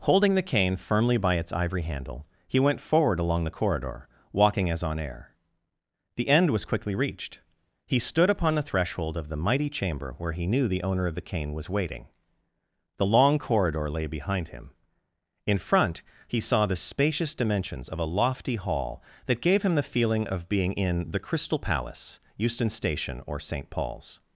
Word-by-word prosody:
Holding 195 +1 +6
the 190 - +4
cane 95 - +2
firmly 115 +5 +2
by 90 -4 +2
its 85 +1 -3
ivory 85 +1 -1
handle, 70 -3 -7 0.2
he 130 - +2
went 140 +2 +3
forward 150 - +3
along 85 0 0
the 80 - -5
corridor, - - -3 0.2
walking 105 -2 +4
as 85 -1 -1
on 80 -3 -2
air. 65 -6 -9 0.8
The 120 - -2
end 155 +5 +6
was 110 - 0
quickly 100 -2 -2
reached: - - -3 0.5
He 125 - +2
stood 165 +9 +4
upon 170 -6 +2
the 150 - +1
threshold 90 - -2
of 80 -3 -6
the 75 0 -5
mighty 135 +9 +2
chamber 75 - -4
where 85 -1 -4
he 85 +1 -4
knew 125 +5 +2
the 95 -2 -1
owner 95 0 -1
of 85 - -2
the 90 +2 -8
cane 75 -4 -4
was 80 +3 -7
waiting; 95 -4 -3 0.9
the 100 - +2
long 135 +8 +6
corridor 85 - 0
lay 80 0 -3
behind 80 +4 -4
him, - - -15 0.7
in 100 -1 +2
front - - +2 0.3
he 120 - -1
saw 105 -1 +4
the 95 -3 +1
spacious 150 +2 +2
dimensions 105 - -2
of 80 - -7
a 80 -1 -2
lofty 125 +5 0
hall 95 -4 -4 0.2
that 120 -2 0
gave 190 +4 +5
him 190 -4 +2
the 145 -2 0
feeling 110 -2 +1
of 90 -2 -5
being 95 -2 +1
in 85 -4 -2
the - - -1
Crystal - - -1
Palace, - - -3 0.2
Euston 115 +1 0
Station, 70 - -1
or 75 - -5
Saint 75 -2 -4
Paul's. - - -6
95 Hz, 185 wpm, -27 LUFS, 85-120 Hz, 0.9 s, Holding